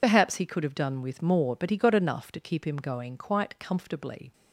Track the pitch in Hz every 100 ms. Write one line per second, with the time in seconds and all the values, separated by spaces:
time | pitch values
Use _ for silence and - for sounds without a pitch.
0 | 240 214 185 - 180 - 147 139 139 135
1 | 127 - 165 180 131 120 180 202 240 214
2 | 170 127 - - - 160 160 143 139 123
3 | 123 127 - 101 - - - 185 - 151
4 | 135 113 127 _ _